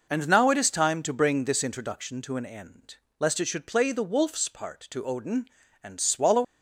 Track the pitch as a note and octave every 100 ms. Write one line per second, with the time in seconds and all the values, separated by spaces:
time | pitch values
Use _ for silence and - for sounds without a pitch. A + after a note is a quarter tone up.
0 | _ D3+ D3 G3 B3+ C#4 - E3 D#3 D#3+
1 | D#3 B2+ D3 C#3+ B2+ C3+ C3 A#2+ A2+ G#2
2 | - B2+ B2+ C3 A2 A2 F2+ - - -
3 | _ _ D#3 - E3+ E3 - A3+ C4+ B3+
4 | F#3+ A#3 D#4 - - - F#2+ C#2+ - C3
5 | C3 B2+ A#2+ B3 A#3+ _ _ _ G#2 F#2
6 | - - D3 A3+ B3 _